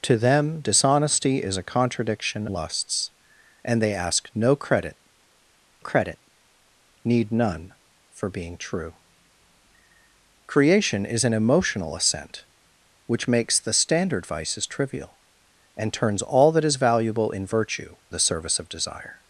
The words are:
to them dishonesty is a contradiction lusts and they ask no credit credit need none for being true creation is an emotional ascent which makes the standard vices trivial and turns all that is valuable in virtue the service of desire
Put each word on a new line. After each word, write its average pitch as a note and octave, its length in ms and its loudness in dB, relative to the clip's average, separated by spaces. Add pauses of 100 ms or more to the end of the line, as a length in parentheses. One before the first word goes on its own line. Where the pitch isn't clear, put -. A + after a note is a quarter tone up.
to B2 140 4
them D3 440 2
dishonesty C#3 800 2
is F#2+ 140 -2
a F2+ 140 -8
contradiction A2 760 -2
lusts - 680 -6 (540)
and A2+ 180 2
they G#2 100 0
ask F2+ 400 -4
no A#2+ 220 4
credit G2 420 -2 (840)
credit F2+ 400 -2 (840)
need A#2 260 2
none G2 420 -2 (380)
for - 180 -8
being F2 280 -8
true E2 380 -8 (1500)
creation D3 580 4
is A#2 180 -2
an A#2+ 100 4
emotional A2 640 2
ascent - 500 -6 (600)
which A#2 220 -2
makes A#2 320 2
the A2 120 -6
standard D#3+ 540 0
vices D#2+ 400 -6
trivial - 520 -6 (580)
and G#2+ 160 -2
turns G#2 280 0
all C#3+ 300 6
that D#3+ 140 2
is D3 100 2
valuable A2+ 560 2
in G2 160 -6
virtue G#2+ 480 -4 (140)
the E2+ 100 -8
service E2+ 400 -2
of E2 80 -10
desire - 520 -10 (100)